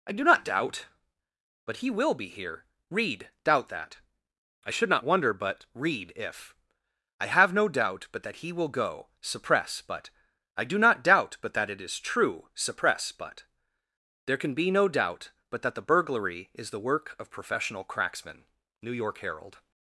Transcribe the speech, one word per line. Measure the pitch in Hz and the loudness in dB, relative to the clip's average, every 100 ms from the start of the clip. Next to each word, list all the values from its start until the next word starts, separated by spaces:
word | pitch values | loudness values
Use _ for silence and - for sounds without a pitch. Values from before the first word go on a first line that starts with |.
| - | -8
"I | |
do | 202 | 2
not | 294 - | 4 4
doubt | - 95 120 - - _ _ _ _ _ _ _ | 4 0 0 -6 -14 _ _ _ _ _ _ _
but | - - | -10 -6
he | 254 | -2
will | 208 302 | 0 0
be | 131 92 | 0 -6
here": | 101 87 80 _ _ _ | -8 -8 -10 _ _ _
read, | 190 220 104 - _ | -2 -2 -4 -12 _
doubt | - 147 - | 4 4 2
that. | 87 80 - _ _ _ _ _ _ | -10 -10 -14 _ _ _ _ _ _
"I | 104 | -8
should | - 214 | -2 2
not | 147 | 2
wonder | 127 185 131 | 4 2 2
but": | 95 98 - - | 0 -4 -4 -12
read, | 113 156 127 87 | -4 -4 -4 -8
if. | - 98 - - _ _ _ _ _ _ _ | -8 -8 -10 -20 _ _ _ _ _ _ _
"I | 104 | 2
have | 170 190 | 6 6
no | 196 214 | 6 2
doubt | 131 107 95 - | 2 0 -2 -10
but | 110 | -10
that | 107 - | -10 -10
he | 165 | -8
will | 170 156 | -2 -2
go": | 123 101 78 - _ | 0 -2 -4 -16 _
suppress | - 120 - 135 - - | -8 -8 2 2 2 -12
but. | - 82 - _ _ _ _ | -8 -10 -10 _ _ _ _
"I | - | -6
do | 120 196 | -2 6
not | 226 165 | 6 6
doubt | 139 190 107 - | 6 6 6 -8
but | 110 | -4
that | - 104 | -2 -2
it | 98 | -4
is | 92 - | -8 -8
true": | - 240 160 85 - | -4 0 0 0 -14
suppress | - - - 160 - - | -6 -6 2 2 2 -4
but. | - 82 - - _ _ _ _ _ _ _ - | -10 -14 -14 -20 _ _ _ _ _ _ _ -4
"There | 135 | -2
can | 156 | -2
be | 131 180 | 0 2
no | 190 202 | 4 4
doubt | 143 92 87 - _ _ | 2 0 -4 -16 _ _
but | 120 | -4
that | 123 | -4
the | 117 | -4
burglary | 98 170 160 123 98 87 95 | 2 2 4 -2 -4 -6 -14
is | - 110 | -14 -10
the | 104 | -6
work | 117 151 - - | -2 -2 -4 -14
of | 117 | -14
professional | - - 117 - 104 | -14 -6 -4 -4 -8
cracksmen." | 95 - - - 82 78 _ _ _ _ | -8 -4 -4 -4 -14 -18 _ _ _ _
"New | 113 | -10
York | 120 107 - | -4 -4 -4
Herald." | 95 78 87 - _ _ | -8 -8 -12 -20 _ _